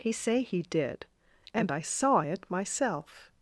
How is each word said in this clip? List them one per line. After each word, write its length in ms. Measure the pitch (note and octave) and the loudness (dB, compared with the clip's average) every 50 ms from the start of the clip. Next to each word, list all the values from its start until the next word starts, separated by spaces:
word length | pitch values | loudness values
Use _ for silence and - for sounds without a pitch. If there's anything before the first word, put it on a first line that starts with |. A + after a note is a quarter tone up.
He 100 | - A3+ | -2 -2
say 300 | A3 - - A3+ A3+ B3+ | -4 -2 0 0 0 0
he 220 | B3 - - F3+ E3 | 0 0 -2 -2 -2
did, 420 | - - D#3+ C#3+ A#2+ - - - _ _ _ _ _ _ _ _ - - | 0 0 0 0 0 -4 -8 -12 _ _ _ _ _ _ _ _ -4 -2
and 180 | - - F#3 | 0 0 0
I 120 | C#3 D#3 | 0 -4
saw 400 | D#3 - - - C4 C4+ C4+ F3+ | -4 -4 -2 2 4 6 6 6
it 280 | D#3 C#3+ F3 G3 - _ | 4 2 -4 -6 -4 _
myself." 840 | F3+ F#3 G3 - - - C#4 A#3+ F3 D3 - - - - - - _ _ | -4 -4 -2 -4 0 0 0 0 0 -4 -6 -12 -20 -20 -20 -20 _ _